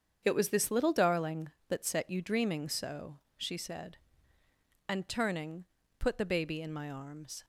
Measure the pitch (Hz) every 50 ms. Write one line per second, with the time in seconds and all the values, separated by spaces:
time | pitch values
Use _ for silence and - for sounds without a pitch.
0 | _ _ _ _ _ 202 - - 202 - - 202 - - 214 233 277 330 311 240
1 | 190 175 175 170 160 156 160 160 160 151 _ _ _ _ 180 - - - - 165
2 | - - 185 185 175 - 214 226 233 208 170 151 147 156 - - - - 147 147
3 | - - 147 143 _ _ _ _ - - 180 170 - - 170 160 170 175 170 -
4 | _ _ _ _ _ _ _ _ _ _ _ _ _ _ _ _ _ - 196 190
5 | 180 - - 240 233 208 180 160 151 156 160 175 180 _ _ _ _ _ _ _
6 | - 247 - - 214 180 185 170 160 156 160 156 160 156 156 151 147 147 139 135
7 | 139 143 147 151 156 - - - -